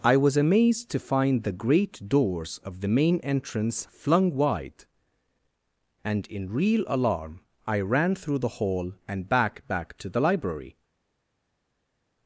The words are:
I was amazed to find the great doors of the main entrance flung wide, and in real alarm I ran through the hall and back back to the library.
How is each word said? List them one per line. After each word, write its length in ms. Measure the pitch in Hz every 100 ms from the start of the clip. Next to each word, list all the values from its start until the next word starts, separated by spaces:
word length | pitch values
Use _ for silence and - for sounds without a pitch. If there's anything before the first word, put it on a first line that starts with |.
I 140 | 120 135
was 180 | 139
amazed 540 | 139 151 202 233 226 -
to 80 | 127
find 440 | - 135 135 127
the 80 | 107
great 580 | 92 113 160 202 - 101
doors 500 | 139 110 87 80 -
of 180 | - 92
the 60 | 98
main 320 | 117 160 175
entrance 680 | 139 139 - 110 110 117 -
flung 440 | - - 175 185
wide, 500 | 135 147 92 67 - - _ _ _ _ _ _ _ _ _ _ _
and 220 | 110 104
in 260 | - 101 95
real 320 | 117 202 220 -
alarm 540 | 131 123 85 80 82 _ _ -
I 140 | 107
ran 340 | 98 127 175
through 240 | 190 - 139
the 220 | 123 -
hall 340 | 101 92 90 95 -
and 220 | 95 92
back 400 | 127 110 - -
back 300 | 92 82 -
to 100 | 95
the 140 | 120
library. 560 | 151 190 98 78 65 _ _ _ _ _ _ _ _ _ _ _ _ _ _ _